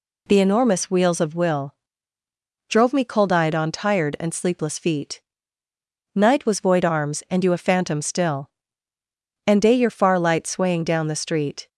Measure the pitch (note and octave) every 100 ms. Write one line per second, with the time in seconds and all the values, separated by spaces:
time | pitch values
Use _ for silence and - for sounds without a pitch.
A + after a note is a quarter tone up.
0 | _ _ - G3+ F#3+ G#3 B3+ F3+ - F#3
1 | F3+ E3+ E3 E3+ F3 D3 C3+ _ _ _
2 | _ _ _ _ _ _ _ A3 B3 C#4+
3 | B3 A3 G3 F3+ D#3+ D#3+ D#3 - G#3 G3+
4 | D3 - E3 - F#3 F3 D#3 - F3 D3
5 | - - _ _ _ _ _ _ _ _
6 | _ G3 G#3+ C#4+ - G3 F#3+ F3+ F3 D#3
7 | D3 D3+ _ F#3 F#3 E3+ - F#3 F3+ D3+
8 | - - F3 C#3 C#3 _ _ _ _ _
9 | _ _ _ _ - G#3 G#3+ B3 A#3 -
10 | F#3+ F#3 E3+ E3 - - F#3 E3+ E3 E3
11 | D#3 D3+ - D#3+ C#3+ - -